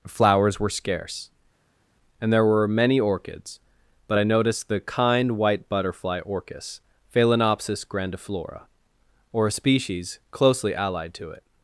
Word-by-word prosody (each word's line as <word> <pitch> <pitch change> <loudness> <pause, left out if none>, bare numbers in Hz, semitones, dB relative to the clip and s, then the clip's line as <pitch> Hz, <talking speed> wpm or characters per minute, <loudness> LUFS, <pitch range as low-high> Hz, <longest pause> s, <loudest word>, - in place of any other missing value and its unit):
Flowers 100 0 +4
were 105 0 -1
scarce, - - -5 0.9
and 110 0 0
there 110 -1 +5
were 110 -1 +4
many 120 +5 +3
orchids, 100 -3 -4 0.5
but 105 -1 +1
I 105 - +4
noticed 110 +1 +1
the 105 -3 -2
kind 120 -1 +1
white 105 -1 0
butterfly 95 -2 -3
orchis, - - -9 0.3
Phalaenopsis 115 -3 +2
grandiflora, 95 -2 -8 0.7
or 110 -1 +1
a - - -2
species 105 -8 -1
closely 130 -6 +2
allied 90 -4 -4
to - - -12
it. - - -18
105 Hz, 130 wpm, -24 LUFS, 100-115 Hz, 0.9 s, there